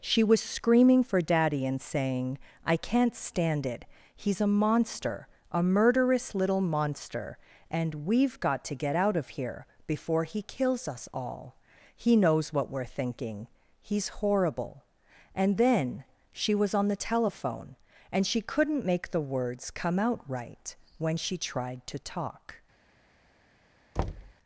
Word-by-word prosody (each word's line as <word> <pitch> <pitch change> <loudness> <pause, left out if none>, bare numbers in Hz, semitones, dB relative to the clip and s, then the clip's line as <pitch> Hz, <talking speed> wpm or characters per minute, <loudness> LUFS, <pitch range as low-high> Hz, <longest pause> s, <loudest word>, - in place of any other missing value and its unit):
She 225 - +4
was 220 0 +6
screaming 250 +2 +6
for 195 -7 +1
daddy 160 -4 +2
and 130 0 -1
saying 130 -1 -3 0.3
I 165 - +4
can't 240 +8 +1
stand 155 -6 -1
it, 120 -2 -7 0.3
he's 200 -1 -2
a 210 - +3
monster, 215 +3 +1 0.2
a 170 - +1
murderous 245 +7 +4
little 190 0 +1
monster 150 -5 -3 0.3
and 160 -2 -3
we've 255 +6 +2
got - - -1
to 145 - -5
get 145 +2 -2
out 195 +3 +3
of 160 -6 -2
here 130 -2 -7 0.2
before 160 +1 -1
he 185 +7 -5
kills 255 +3 -2
us - - -7
all, - - -8 0.4
he 235 0 +4
knows 155 -7 +4
what 140 -3 -1
we're 135 -1 -3
thinking, 120 -3 -6 0.3
he's 205 -1 -4
horrible, 190 -8 0 0.5
and 190 +1 +2
then 230 - +3 0.3
she 210 - 0
was 205 -1 +1
on 200 -1 +3
the 205 - +1
telephone, 225 +1 -2 0.4
and 195 +1 +2
she 230 +4 +1
couldn't 300 +3 0
make 180 -1 -1
the 170 - 0
words 125 -3 -4
come 175 +2 -2
out 230 +3 0
right 125 -3 -9 0.2
when 160 0 -1
she 175 +3 -3
tried 125 -5 -5
to - - -7
talk. - - -9
180 Hz, 145 wpm, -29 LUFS, 145-220 Hz, 0.5 s, was